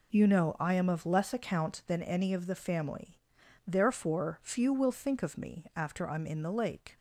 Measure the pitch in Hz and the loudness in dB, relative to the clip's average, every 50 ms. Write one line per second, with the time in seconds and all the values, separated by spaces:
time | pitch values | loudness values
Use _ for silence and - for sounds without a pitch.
0 | _ _ - 208 208 202 196 185 165 156 - - - 180 185 185 180 180 175 160 | _ _ 4 6 6 8 8 6 4 2 0 -2 0 0 2 2 2 2 0 0
1 | - 170 175 190 196 - - 247 - - 196 165 160 180 - - _ - 175 170 | 0 2 2 2 2 2 -6 -8 -4 -2 0 0 0 -2 -4 -10 _ -2 -2 -2
2 | 170 - 175 180 190 190 190 180 175 180 185 - - - 175 165 151 139 - - | -2 -2 -2 0 0 0 -2 -2 -2 -6 -6 -6 -4 -2 -2 -2 -2 -4 -6 -8
3 | - - - _ _ _ _ _ _ - - _ _ - 170 190 196 247 247 - | -12 -16 -20 _ _ _ _ _ _ -20 -20 _ _ -2 2 4 4 4 2 0
4 | - 170 156 175 - 160 160 - _ - - 247 240 269 269 262 269 254 247 - | -4 -2 -2 0 -2 -4 -6 -8 _ -8 -2 0 2 2 2 2 2 0 0 -2
5 | - 277 269 254 - 156 - - - 62 - 170 - - _ 170 160 147 - - | -4 -4 -2 -2 -4 -6 -6 -8 -10 -10 -10 -14 -16 -10 _ -6 -6 -6 -6 -6
6 | 180 156 151 160 160 - 156 156 156 170 196 233 226 170 - - _ - - _ | -6 -4 -4 -6 -4 -6 -6 -6 -4 -4 -2 -2 -2 -2 -4 -8 _ -20 -20 _